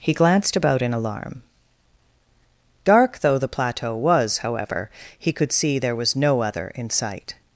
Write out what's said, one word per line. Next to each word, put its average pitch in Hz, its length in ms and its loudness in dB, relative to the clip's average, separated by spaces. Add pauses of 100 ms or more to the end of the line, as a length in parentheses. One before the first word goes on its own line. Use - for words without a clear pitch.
He 160 120 -2
glanced 180 420 4
about 143 260 2
in 120 140 -2
alarm. 113 480 -6 (1400)
Dark 233 360 4
though 139 180 2
the 131 100 -2
plateau 120 480 -4
was, 127 440 2
however, 107 500 -6 (280)
he - 140 -2
could 147 200 -2
see 143 260 0
there 120 180 -2
was 120 200 -2
no 135 260 2
other 104 320 -4
in 117 160 -8
sight. - 460 -4 (200)